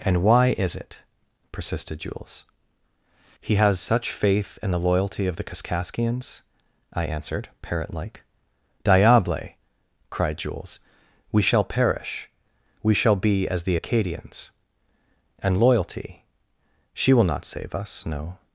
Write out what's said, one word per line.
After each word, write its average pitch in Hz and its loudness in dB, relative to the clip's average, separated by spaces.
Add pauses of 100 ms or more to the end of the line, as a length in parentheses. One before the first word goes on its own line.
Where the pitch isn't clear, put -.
"And 90 2
why 123 4
is 92 0
it?" - -14 (500)
persisted - -4
Jules. - -10 (920)
"He - 0
has 101 4
such - 0
faith 101 0
in 98 -2
the 87 0
loyalty 92 0
of 90 -2
the - -6
Kaskaskians," 117 -4 (520)
I 85 -2
answered, 78 -4 (100)
parrot - -4
like. 82 -8 (580)
"Diable!" 95 4 (520)
cried 80 -2
Jules, - -6 (520)
"we 107 4
shall 104 4
perish. - -2 (520)
We 110 4
shall 104 4
be 98 0
as 85 -2
the 90 0
Acadians. - -4 (920)
And 95 2
loyalty - 0 (680)
she - 2
will 117 6
not 76 0
save - -6
us, - -6
no." 78 -6 (160)